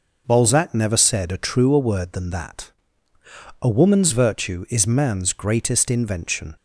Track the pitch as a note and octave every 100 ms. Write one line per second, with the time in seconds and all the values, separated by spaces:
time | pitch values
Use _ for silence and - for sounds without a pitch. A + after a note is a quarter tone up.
0 | _ _ - A#2+ A#2 C#3+ F3+ A2+ A2 A2+
1 | - G#2+ F2 F#2+ - B2 C3 D3 B2 G2
2 | F2 F#2 F2+ F2+ D#2 - - _ _ _
3 | _ _ - - - - B2+ G#2 F#3 G3
4 | F3+ A#2 A#2+ G2 - F2+ G2 A2+ G2+ B2
5 | C#3+ F#2+ F2+ - G2+ A2+ - B2 - A#2+
6 | A2 F2 E2+ - D#2+ D#2